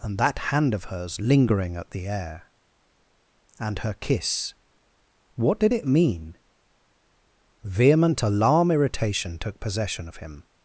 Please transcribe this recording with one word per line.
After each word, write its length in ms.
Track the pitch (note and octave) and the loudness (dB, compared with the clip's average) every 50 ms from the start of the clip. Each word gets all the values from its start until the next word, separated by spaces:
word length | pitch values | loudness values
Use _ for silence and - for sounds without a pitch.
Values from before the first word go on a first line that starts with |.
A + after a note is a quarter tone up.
And 160 | - G#2+ G2+ | -6 -6 -2
that 220 | G2 A#2+ C#3+ - - | 0 0 0 0 -2
hand 340 | - - C#3+ D3 D3+ C3+ G#2+ | -6 -2 0 2 2 2 0
of 120 | F#2+ - | -2 -6
hers 340 | - F#2+ F2 F2+ F2+ - - | -8 -8 -8 -8 -8 -8 -4
lingering 560 | G#2 A#2+ C#3+ C#3 C3 G#2+ A2 G2 F#2 F2 F2 | 2 4 6 6 6 6 4 2 0 -4 -6
at 160 | F2 F2 _ | -8 -10 _
the 160 | - G2 F2+ | -10 -8 -6
air. 440 | G2 G#2 G2+ F2+ D#2+ D#2+ D#2+ - _ _ _ _ _ _ _ _ _ _ _ _ _ _ _ _ _ _ _ _ _ _ - | -6 -6 -6 -6 -8 -12 -14 -18 _ _ _ _ _ _ _ _ _ _ _ _ _ _ _ _ _ _ _ _ _ _ -10
And 200 | A#2 G#2+ G#2 - | -8 -6 -6 -4
her 140 | - A2+ G#2 | -6 -6 -6
kiss. 600 | _ - - C#3 F2 - - - - - - - _ _ _ _ _ _ _ _ _ _ _ _ _ _ _ _ | _ -2 -2 -2 -2 -2 -6 -6 -6 -8 -10 -14 _ _ _ _ _ _ _ _ _ _ _ _ _ _ _ _
What 240 | - A2+ C3 G#3 - | 0 0 0 2 2
did 140 | G#3+ G#3+ | 2 2
it 140 | A#3+ A3 - | 2 0 0
mean? 520 | C3+ C3 D#3+ F3+ C#3 F2+ E2 D#2 D#2+ F2 _ _ _ _ _ _ _ _ _ _ _ _ _ _ _ _ _ _ _ _ _ _ _ _ _ - | 2 4 4 4 2 0 -4 -10 -14 -18 _ _ _ _ _ _ _ _ _ _ _ _ _ _ _ _ _ _ _ _ _ _ _ _ _ -12
Vehement 600 | G2+ F#2 G2 B2 C3+ D#3 D#3+ E3 E3 D3 - - | -6 0 4 6 6 6 6 4 4 2 0 0
alarm 480 | G#2 G2+ G2+ G#2+ A#2+ D3 E3 F3 F3 | 0 2 4 4 4 4 4 4 2
irritation 640 | E3 D3 C#3+ B2+ - - A#2+ G#2+ G2 - - F2+ E2 | 2 2 2 0 0 -2 -2 -2 -2 -4 -6 -8 -8
took 220 | E2 - A2+ G#2 _ | -6 -8 -8 -8 _
possession 500 | - - F2 A2 G#2+ F#2 - - E2+ | -8 -6 -4 -4 -4 -4 -6 -10 -10
of 100 | E2 - | -12 -14
him. 300 | - D#2+ D#2 D2+ C#2+ - _ _ _ | -14 -14 -14 -14 -16 -20 _ _ _